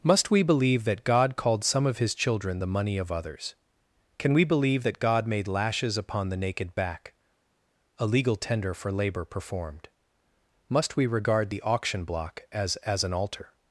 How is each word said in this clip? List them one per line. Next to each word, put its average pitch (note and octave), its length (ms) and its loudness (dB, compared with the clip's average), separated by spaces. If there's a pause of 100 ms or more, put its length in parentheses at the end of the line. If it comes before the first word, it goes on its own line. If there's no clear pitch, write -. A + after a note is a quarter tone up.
Must F#3 280 4
we G3+ 100 6
believe C3 440 4
that G#2 180 0
God B2+ 320 4
called A2 280 2
some C#3 220 2
of C3 140 0
his A#2 160 0
children F#2+ 440 -2
the F#2 80 -2
money G2+ 300 0
of F#2 160 -4
others? D#2+ 420 -8 (640)
Can C#3+ 140 2
we D#3+ 140 6
believe C3+ 400 2
that A2+ 160 -2
God A2+ 260 2
made G#2 220 -2
lashes G#2+ 500 -2
upon G2 320 -4
the F#2 60 -2
naked F#2+ 400 -4
back, F2+ 380 -6 (840)
a A#2 100 -2
legal B2 300 2
tender G2+ 360 -2
for G2 200 -6
labor G2 320 -2
performed? E2+ 640 -8 (800)
Must D3 260 0
we C#3 120 2
regard A2 440 0
the G2 120 -6
auction G#2+ 420 -2
block E2 480 -6
as G2+ 260 -2
as G2+ 260 -2
an F#2 100 -2
altar? F#2+ 400 -6 (180)